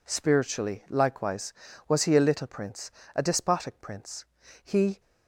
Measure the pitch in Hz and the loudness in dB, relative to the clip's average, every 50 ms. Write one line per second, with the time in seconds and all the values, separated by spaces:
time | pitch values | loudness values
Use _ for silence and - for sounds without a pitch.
0 | _ - - - - 156 147 143 127 - - - 107 104 101 - _ _ - 135 | _ -8 -8 -2 2 4 4 4 2 0 -4 -4 -4 -4 -6 -8 _ _ 0 2
1 | 135 131 - - 113 104 95 104 - - _ - - - - - _ _ 156 147 | 2 2 0 -4 -4 -4 -4 -4 -8 -12 _ -18 -20 -20 -20 -20 _ _ 0 0
2 | - 170 156 147 143 151 143 - 139 - - - 104 101 - - - - _ - | 2 4 4 6 6 4 2 0 -6 -12 -10 -12 -12 -12 -12 -14 -16 -16 _ -20
3 | - - _ - 139 175 165 - - - 180 170 - - _ _ - - 107 98 | -20 -6 _ -2 -2 0 -2 -2 0 0 0 0 -2 -12 _ _ -14 -14 -14 -14
4 | - - - - - _ _ _ _ - - - _ - - 202 196 196 196 _ | -14 -16 -16 -16 -18 _ _ _ _ -20 -20 -20 _ 0 2 2 2 2 -2 _
5 | _ _ _ _ _ | _ _ _ _ _